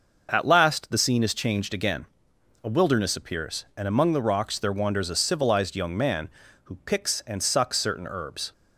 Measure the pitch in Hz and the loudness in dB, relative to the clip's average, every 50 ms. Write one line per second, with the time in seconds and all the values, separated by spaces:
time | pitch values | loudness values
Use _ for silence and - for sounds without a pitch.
0 | _ _ _ _ _ - 110 107 - 139 165 175 160 156 147 - - _ 117 120 | _ _ _ _ _ 0 0 0 4 6 6 6 6 4 2 -2 -6 _ 0 0
1 | - - 123 120 113 101 - - - 117 104 101 98 - 107 92 101 101 85 65 | 2 2 2 2 2 0 0 -2 -2 0 0 0 -2 -2 -4 -2 -2 -2 -2 -2
2 | - _ _ _ _ _ _ _ _ _ _ _ - 113 110 156 185 160 135 110 | -8 _ _ _ _ _ _ _ _ _ _ _ -8 -2 2 2 4 4 4 2
3 | 101 92 - 98 - - 92 82 78 - - - - _ _ - 101 98 104 127 | 2 0 -2 -6 -6 -6 -6 -6 -4 -6 -8 -10 -12 _ _ -6 -4 0 2 2
4 | 160 170 160 143 113 110 98 98 107 - - - - 101 98 98 104 101 101 101 | 2 2 2 2 2 2 2 2 0 -2 -4 -2 -2 -2 0 0 -2 0 0 -2
5 | 92 85 85 - - - 185 151 139 120 107 101 98 92 - 98 90 85 85 101 | -2 -2 -2 -2 0 -2 0 0 2 2 4 2 2 -2 -4 -4 -4 -4 -2 -2
6 | 135 139 101 78 78 - _ - - - - _ _ - 92 - _ - 208 196 | -2 0 -2 -4 -6 -8 _ -20 -20 -20 -20 _ _ -16 -16 -14 _ -4 -4 -2
7 | - - - - - - 104 95 - - - 139 123 - - - - 107 92 - | -2 -4 -6 -6 -6 -6 -6 -4 -2 0 2 0 0 0 -2 -2 -2 -2 -4 -4
8 | 90 - 85 92 80 67 - - - - _ _ _ _ _ | -8 -10 -8 -8 -10 -10 -8 -10 -10 -10 _ _ _ _ _